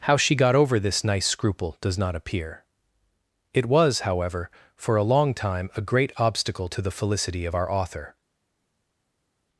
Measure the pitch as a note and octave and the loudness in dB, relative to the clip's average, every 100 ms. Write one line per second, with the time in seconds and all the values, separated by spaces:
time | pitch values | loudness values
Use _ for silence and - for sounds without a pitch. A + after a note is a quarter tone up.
0 | - C#3+ - C#3 B2+ C3 C#3+ A#2 G2 - | 2 2 2 4 4 6 4 2 0 -2
1 | G#2+ G2+ - - A2 F#2 E2+ - G2+ F#2 | 0 0 -2 0 -2 -2 -8 -4 -4 -2
2 | F#2 E2 - F#2 D#2+ - _ _ _ _ | -2 -4 -6 -6 -6 -14 _ _ _ _
3 | _ _ _ _ _ C3 A#2+ D3 D#3+ A#2 | _ _ _ _ _ -2 4 4 4 2
4 | G2+ F2+ F2 F2 F2+ _ _ _ - G#2+ | -2 -2 -2 -6 -10 _ _ _ 0 2
5 | G#2 C3+ D3 A#2 G2+ F#2 F#2 - G2+ B2 | 4 2 2 -2 -4 -4 -6 -8 0 0
6 | C3+ - A2+ G#2 - - F2+ - G2 - | 0 0 -2 0 -6 -6 -6 -4 -6 -4
7 | G#2 G#2 - F2 E2+ F2 F2+ G2 F2+ - | -2 -2 -4 -4 -4 -2 -2 -2 -2 -6
8 | C#2+ _ _ _ _ _ _ _ _ _ | -14 _ _ _ _ _ _ _ _ _
9 | _ _ _ _ _ | _ _ _ _ _